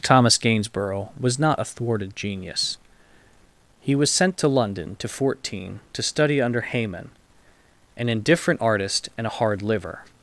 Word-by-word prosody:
Thomas 125 -3 +7
Gainsborough 100 -3 -1
was 125 0 0
not 155 -2 +3
a - - -2
thwarted 110 -5 -5
genius. 95 -4 -3 1.0
He 140 +1 0
was 145 0 +4
sent 185 0 +3
to 155 - +3
London 105 - -1
to - - -6
fourteen - - -4
to - - -6
study 150 -2 +2
under 120 -1 0
Hayman, 110 -5 -5 0.9
an 120 0 -3
indifferent 160 +10 +2
artist 105 -3 +1
and 115 0 -4
a - - -1
hard 105 -3 -1
liver. 110 -2 -3
115 Hz, 145 wpm, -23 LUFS, 100-135 Hz, 1.0 s, Thomas